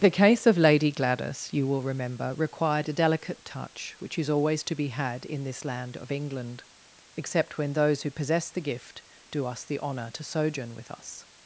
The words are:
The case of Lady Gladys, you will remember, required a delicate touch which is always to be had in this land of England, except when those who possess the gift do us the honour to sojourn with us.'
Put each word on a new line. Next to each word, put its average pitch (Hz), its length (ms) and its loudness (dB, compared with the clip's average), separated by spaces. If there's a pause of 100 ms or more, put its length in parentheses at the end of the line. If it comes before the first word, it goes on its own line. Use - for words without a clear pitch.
The 202 80 8
case 208 380 6
of 208 100 8
Lady 151 340 6
Gladys, 131 600 -2
you 143 140 2
will 135 160 0
remember, 127 500 -4
required 151 560 0
a 151 40 -4
delicate 160 520 0
touch - 540 -12
which - 180 -8
is 151 140 -2
always 151 320 2
to - 100 -4
be 147 140 -2
had 127 380 -4
in 139 180 -6
this 131 200 -8
land 123 320 -6
of - 160 -10
England, 135 520 -6 (520)
except - 440 -2
when 143 140 -2
those 147 280 4
who 151 80 -4
possess 156 400 -2
the 180 120 -4
gift 139 420 -8 (260)
do 143 160 -2
us 123 180 -6
the 147 140 -4
honour 131 360 -6
to - 100 -12
sojourn 147 500 -2
with 117 160 -14
us.' - 380 -14 (180)